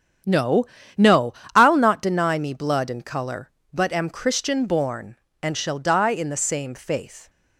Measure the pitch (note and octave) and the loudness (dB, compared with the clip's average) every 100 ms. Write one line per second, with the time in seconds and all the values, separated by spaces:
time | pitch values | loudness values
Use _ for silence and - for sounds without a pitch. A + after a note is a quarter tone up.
0 | _ _ - F3 A#2+ F3+ A#3+ - - - | _ _ 0 0 2 0 0 -12 -12 4
1 | G#3+ E3+ A#2+ - - - B3+ D#4+ A3+ F#3 | 6 6 2 -12 0 6 6 6 2 2
2 | F#3+ F3+ E3+ D#3+ D3 C3 D3 C#3+ C3 A#2+ | -2 0 0 -2 -4 -6 -2 -2 -2 -8
3 | - C#3 B2+ A#2+ - _ _ D3+ F#3 E3+ | -8 -8 -8 -10 -14 _ _ -4 -2 -2
4 | E3 - B3+ B3 - C#4 A3+ E3 C3+ A#2 | -6 -4 -4 -4 -4 -4 0 -2 -2 -6
5 | G2+ A#2+ _ _ D#3 D3+ - C#3+ C#3 E3+ | -14 -20 _ _ -8 -6 -6 -4 0 2
6 | A3 A3 D#3 C#3+ - D3+ C3+ B2+ - C#3 | 0 -2 -6 -4 -4 -4 -8 -12 -6 -6
7 | - - - _ _ | -8 -20 -20 _ _